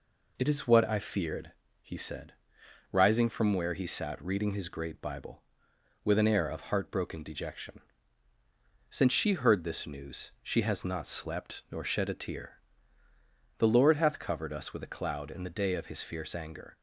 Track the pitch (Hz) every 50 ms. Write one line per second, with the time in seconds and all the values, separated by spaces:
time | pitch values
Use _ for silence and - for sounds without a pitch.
0 | _ _ _ _ _ _ _ - 131 143 147 143 - 120 117 113 - - 107 101
1 | - - - 101 85 80 87 82 - - - _ _ _ _ _ _ - 90 85
2 | - - 73 67 67 - - _ _ _ _ _ - - - - _ _ - 95
3 | 92 104 110 117 120 117 - - 113 104 101 92 85 87 85 82 92 87 - -
4 | 82 73 73 - 73 90 95 101 107 104 101 101 90 - - 82 82 82 80 -
5 | - 73 71 71 67 65 - - _ _ _ _ _ _ _ _ _ _ _ _
6 | _ 104 104 104 107 110 110 95 82 73 76 80 - - 104 101 92 _ - 98
7 | 90 - - 80 78 80 76 - 87 78 - - - - - - _ _ _ _
8 | _ _ _ _ _ _ _ _ _ _ _ _ _ _ _ _ _ _ - -
9 | 135 123 - - - 208 196 147 120 123 107 92 80 85 78 - - - 71 69
10 | 69 69 65 - - - _ _ _ - - 117 107 110 104 - - 90 92 85
11 | - - - - - 82 82 90 - - - - _ _ - 82 80 - - -
12 | 98 98 90 - - - 78 71 - - - _ _ _ _ _ _ _ _ _
13 | _ _ _ _ _ _ _ _ _ _ _ _ 113 110 107 120 135 147 156 147
14 | 165 156 - - - - 85 73 80 73 73 73 - - - 80 80 - - -
15 | 92 82 76 73 73 76 80 92 90 90 87 - 101 95 90 87 - - 80 -
16 | - - 85 80 78 - - 85 80 78 80 76 - - - _